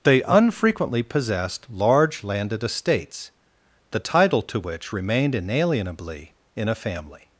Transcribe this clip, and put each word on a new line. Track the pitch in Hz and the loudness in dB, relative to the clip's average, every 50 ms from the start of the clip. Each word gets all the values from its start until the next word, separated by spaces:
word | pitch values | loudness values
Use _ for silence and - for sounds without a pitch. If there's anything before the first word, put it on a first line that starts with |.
| _ | _
They | 147 131 131 - | 6 4 4 4
unfrequently | - - 208 226 233 - - - 220 220 - 175 - 127 117 120 | 4 4 6 6 4 2 2 0 0 2 0 -4 -2 0 -2 -2
possessed | - - 147 131 110 101 90 90 98 - - - - | 0 -2 -2 0 0 -2 -2 -2 -4 -6 -10 -14 -14
large | 113 92 101 113 131 143 156 156 135 - - | -4 2 4 4 6 6 4 2 0 -8 -6
landed | 101 101 101 104 101 110 110 117 | -4 -2 -2 -2 -4 -4 -4 -4
estates, | 110 - - - - 151 104 147 - - - - - _ _ _ _ _ _ _ _ _ _ _ _ | -6 -6 -4 -2 0 -2 -2 -2 -8 -14 -16 -16 -16 _ _ _ _ _ _ _ _ _ _ _ _
the | - | -6
title | 110 - - - 165 190 185 156 117 - | -6 -6 2 4 4 4 4 2 0 -2
to | - - 110 | -2 -6 -4
which | 90 90 82 82 - - | -4 -4 -8 -8 -8 -8
remained | - 98 92 101 113 127 139 143 131 | -6 -4 -2 0 0 2 2 0 0
inalienably | 104 87 95 113 143 170 175 156 113 98 90 85 - 90 82 80 73 76 - _ _ _ _ _ | -2 -2 -2 -2 0 0 0 0 -2 -2 -4 -8 -8 -10 -10 -10 -12 -14 -18 _ _ _ _ _
in | 113 110 | -4 -2
a | 107 113 | -2 -4
family. | - - 110 90 80 78 76 73 - _ _ _ | -2 -4 -6 -6 -6 -10 -12 -18 -20 _ _ _